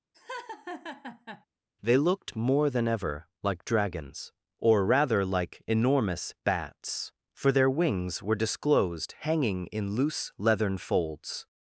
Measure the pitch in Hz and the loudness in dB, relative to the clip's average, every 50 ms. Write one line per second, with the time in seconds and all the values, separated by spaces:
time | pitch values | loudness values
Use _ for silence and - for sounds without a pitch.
0 | _ _ _ _ _ - 508 480 - - 427 - - 359 349 294 - 339 269 - | _ _ _ _ _ -14 -12 -12 -12 -12 -16 -14 -12 -12 -12 -12 -12 -14 -14 -14
1 | - 247 233 - _ - 202 - _ _ _ _ _ _ _ _ - 113 120 139 | -16 -18 -18 -16 _ -18 -18 -18 _ _ _ _ _ _ _ _ 0 2 2 4
2 | 147 175 190 - _ - - 110 113 127 135 143 151 143 120 123 117 117 113 104 | 4 2 0 -2 _ -10 -6 -2 0 2 2 2 2 0 0 0 0 0 0 0
3 | 95 78 73 76 - _ _ _ - 101 98 - _ - 117 107 104 98 87 85 | -2 -4 -4 -6 -10 _ _ _ -4 -4 -4 -4 _ 0 0 2 2 0 -2 -6
4 | 71 67 65 - - - _ _ _ _ _ _ - 113 110 104 95 98 120 139 | -8 -10 -14 -16 -16 -16 _ _ _ _ _ _ 4 4 6 6 6 4 4 4
5 | 151 127 113 101 95 92 95 90 90 - - - _ - 113 113 113 127 143 139 | 4 4 2 2 2 2 0 0 0 -2 -8 -14 _ 0 2 2 4 4 2 2
6 | 113 95 87 - - - - _ _ 101 95 87 78 71 - _ - - - - | 2 0 -2 -4 -6 -12 -14 _ _ -2 0 0 -4 -8 -14 _ -12 -10 -10 -10
7 | - - _ _ _ _ _ - - 135 123 135 131 135 131 151 175 151 104 92 | -10 -14 _ _ _ _ _ 0 0 2 4 4 2 2 2 2 0 0 0 0
8 | 90 90 - - 101 101 110 98 110 107 - - - 147 147 127 101 87 85 82 | -2 -4 -6 -6 -2 -2 0 0 0 -4 -4 -4 2 2 4 4 4 0 -2 -6
9 | - - - - - 151 160 160 139 110 95 92 90 - - 107 101 101 101 117 | -10 -12 -14 -8 -4 -2 0 0 0 0 0 -2 -4 -4 -4 -4 -4 -2 0 0
10 | 139 156 - - - - _ - 101 113 110 98 110 98 95 90 - - 107 92 | -2 -2 -2 -6 -10 -12 _ -2 2 2 2 2 2 -2 -2 -4 -2 0 0 0
11 | 82 80 76 - - - - - - _ _ _ _ | 0 0 -6 -10 -12 -12 -12 -12 -14 _ _ _ _